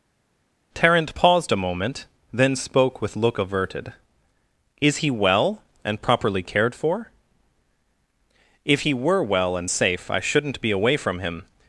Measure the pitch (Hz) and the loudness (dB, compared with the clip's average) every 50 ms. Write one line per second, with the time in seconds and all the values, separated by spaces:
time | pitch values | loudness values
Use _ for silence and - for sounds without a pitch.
0 | _ _ _ _ _ _ _ _ _ _ _ _ _ _ _ - - 170 170 170 | _ _ _ _ _ _ _ _ _ _ _ _ _ _ _ 2 4 4 4 4
1 | 160 143 - - - 180 180 175 165 - 113 98 95 90 90 90 95 120 139 - | 2 -2 -2 4 4 6 6 4 2 0 0 0 0 -2 -2 -2 -2 -4 -4 -8
2 | - _ _ _ _ _ - 113 131 135 135 127 - - - 131 131 131 - - | -16 _ _ _ _ _ 0 0 2 2 2 -2 -6 0 2 2 2 2 0 -4
3 | 110 101 - 107 110 117 - - 98 92 98 95 95 - - 71 - - - _ | -8 -6 -2 0 0 0 0 0 -4 -2 -2 -2 -2 -2 -6 -10 -10 -10 -18 _
4 | _ _ _ _ _ _ _ _ _ _ _ _ _ _ _ _ 147 147 143 - | _ _ _ _ _ _ _ _ _ _ _ _ _ _ _ _ 0 0 2 2
5 | - 147 127 107 101 92 92 104 131 185 214 - _ _ _ _ _ 107 107 - | -2 -2 -2 2 2 4 4 4 2 0 -2 -6 _ _ _ _ _ -6 -6 -4
6 | - - 120 - - 110 95 95 92 - - 104 110 123 - - - 156 175 226 | 0 0 0 2 2 -2 -2 -2 -6 -2 0 0 0 0 -2 -4 -4 -4 -4 -4
7 | 226 - _ _ _ _ _ _ _ _ _ _ _ _ _ _ _ _ _ _ | -8 -14 _ _ _ _ _ _ _ _ _ _ _ _ _ _ _ _ _ _
8 | _ _ _ _ _ _ _ _ _ _ _ _ _ 147 143 139 - 156 139 120 | _ _ _ _ _ _ _ _ _ _ _ _ _ 0 0 0 0 -2 -2 0
9 | 127 160 190 196 151 104 101 92 92 90 90 90 87 90 - - 120 95 90 - | 0 0 0 0 0 0 0 2 2 0 -2 -2 -4 -6 -2 0 0 0 0 -2
10 | - - 104 95 - - - 147 147 147 123 - - 113 101 95 101 120 147 139 | -4 -4 -4 -4 -4 0 0 0 -2 -2 -8 -6 -4 -2 0 0 2 0 0 0
11 | - - 90 87 95 85 85 82 - _ _ _ _ | -2 -4 -6 -4 -6 -6 -8 -8 -12 _ _ _ _